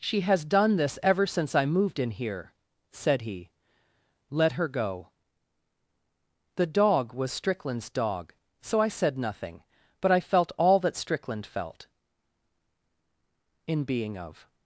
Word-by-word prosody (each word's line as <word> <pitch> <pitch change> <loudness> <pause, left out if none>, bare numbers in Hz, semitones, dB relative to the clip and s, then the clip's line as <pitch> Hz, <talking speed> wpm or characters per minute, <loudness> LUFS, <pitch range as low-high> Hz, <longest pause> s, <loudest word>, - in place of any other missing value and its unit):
'She 210 -2 0
has 190 -3 +2
done 200 +6 +4
this 145 -4 -1
ever 190 +1 +4
since 170 -5 -2
I 140 - +4
moved 185 +1 +1
in 125 -3 -1
here,' 100 -5 -7 0.4
said 140 -4 0
he. 95 -6 -10 0.8
'Let 160 +2 +3
her 175 -2 -1
go.' 110 -10 -5 1.5
The 180 - +2
dog 175 - +3
was 130 0 -4
Strickland's 140 - -4
dog, - - -3 0.3
so 220 -1 +1
I 215 - +3
said 145 -10 -1
nothing, 105 -8 -7 0.4
but 190 - +3
I 180 - +7
felt 180 -2 +2
all 185 +4 +6
that 180 -1 -1
Strickland 130 -9 -4
felt - - -9 1.8
In 155 -2 -1
being 115 -6 -4
of. 85 -3 -14
150 Hz, 140 wpm, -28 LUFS, 120-185 Hz, 1.8 s, I